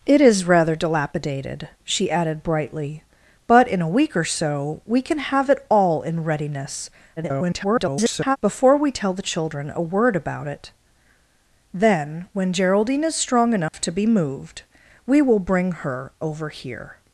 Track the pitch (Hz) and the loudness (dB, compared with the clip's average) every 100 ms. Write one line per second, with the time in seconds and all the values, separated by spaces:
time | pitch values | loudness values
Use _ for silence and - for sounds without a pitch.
0 | - 285 269 202 175 175 165 160 165 160 | 4 6 6 4 4 4 4 0 0 -2
1 | 143 165 147 135 127 127 - _ - - | -2 -4 -6 -8 -8 -12 -14 _ -8 -4
2 | 190 170 160 156 170 156 147 156 147 156 | 0 0 -2 -4 -2 -2 -2 -8 -8 -10
3 | _ _ _ _ - 240 247 185 165 208 | _ _ _ _ 6 6 6 0 0 2
4 | 311 180 160 - 156 147 143 156 - 247 | 2 0 -2 -2 -2 -2 -6 -8 0 0
5 | 254 311 262 277 269 269 - 214 185 156 | 0 -4 0 -2 2 0 4 4 4 2
6 | 143 165 160 151 151 143 143 - - _ | -2 -4 -2 -2 -4 -6 -10 -12 -14 _
7 | _ - 165 139 175 - 196 233 180 139 | _ -10 -4 -2 -2 -2 0 0 0 0
8 | 226 - 202 269 202 - 262 285 294 - | -2 0 0 0 0 4 6 6 2 0
9 | 202 185 - 175 160 151 143 - 165 196 | -4 -4 -6 -4 -4 -6 -8 -6 -4 0
10 | 247 185 143 127 143 - - _ _ _ | 2 0 -6 -10 -10 -12 -18 _ _ _
11 | _ _ _ _ _ _ _ 180 220 180 | _ _ _ _ _ _ _ 0 2 2
12 | 147 160 185 202 185 180 185 196 220 277 | -2 -10 -8 -4 -2 0 2 2 0 -2
13 | 320 - - 247 233 220 160 - - 170 | -2 -4 0 2 2 0 -2 -6 -6 -2
14 | 214 220 147 139 160 - _ _ _ _ | 2 2 0 -6 -14 -20 _ _ _ _
15 | - 285 269 214 180 185 180 165 147 127 | 2 2 4 2 2 0 0 -4 -6 -8
16 | 131 _ 160 151 151 - 131 117 - - | -10 _ -8 -6 -10 -10 -14 -12 -16 -20
17 | _ | _